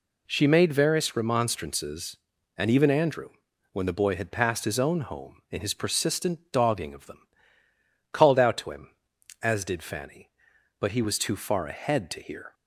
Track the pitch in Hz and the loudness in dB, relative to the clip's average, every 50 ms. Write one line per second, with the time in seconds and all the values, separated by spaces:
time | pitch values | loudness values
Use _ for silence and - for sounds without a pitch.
0 | _ _ _ _ _ - - - 151 143 156 170 180 170 139 139 143 156 160 160 | _ _ _ _ _ -8 0 2 4 6 8 6 6 6 4 2 4 4 4 0
1 | 151 - - 120 110 113 117 117 117 113 - - - 80 - - 78 73 76 80 | 0 -2 -2 -2 0 0 2 0 0 0 -2 -6 -6 -6 -6 -6 -6 -6 -10 -10
2 | - - - _ _ _ _ _ _ _ _ - 95 107 120 139 151 143 139 147 | -10 -12 -14 _ _ _ _ _ _ _ _ -4 0 2 4 4 4 4 4 2
3 | 165 160 - - 65 - _ _ _ _ _ _ _ _ _ 98 92 92 85 98 | 0 -2 -4 -8 -14 -16 _ _ _ _ _ _ _ _ _ -2 -2 -2 0 2
4 | 101 101 95 85 101 87 - 120 120 117 117 - - 110 104 123 127 151 175 170 | 2 2 2 -2 -6 -8 0 0 0 0 0 -2 -4 -4 -2 0 0 0 0 -2
5 | 127 - 80 69 67 69 - _ _ _ - 82 90 101 - _ - 104 - - | -4 -6 -10 -12 -12 -16 -20 _ _ _ -10 -8 -6 -6 -6 _ -6 -4 -4 -2
6 | - 165 - - - 185 170 - _ _ - 127 120 117 107 92 80 71 71 69 | -2 -2 -4 -2 -4 -6 -6 -6 _ _ 0 2 2 2 2 -2 -6 -10 -12 -16
7 | - - - - _ _ _ _ _ _ _ _ _ _ _ _ _ _ _ _ | -18 -20 -20 -20 _ _ _ _ _ _ _ _ _ _ _ _ _ _ _ _
8 | _ _ - - 156 147 131 131 123 117 107 - - - 71 71 71 - _ _ | _ _ 4 6 8 8 8 6 4 4 2 -2 -8 -10 -12 -12 -16 -20 _ _
9 | _ _ _ _ _ - - _ - 113 113 104 92 101 92 80 - - 95 76 | _ _ _ _ _ -20 -16 _ -2 -2 -2 0 -2 -4 -6 -6 -6 -10 -10 -10
10 | 71 69 - - - _ _ _ _ _ _ _ _ _ _ _ - 101 107 123 | -10 -14 -18 -20 -20 _ _ _ _ _ _ _ _ _ _ _ -4 -2 0 0
11 | 113 104 101 - - - 104 - - - 107 95 80 71 73 - - - 151 135 | -2 0 -2 -2 -2 -2 -4 -4 -2 -2 -2 -2 0 -4 -10 -8 -2 -2 -2 -2
12 | 90 78 - - - - - - - - _ _ _ | -2 -6 -12 -12 -10 -12 -12 -12 -14 -18 _ _ _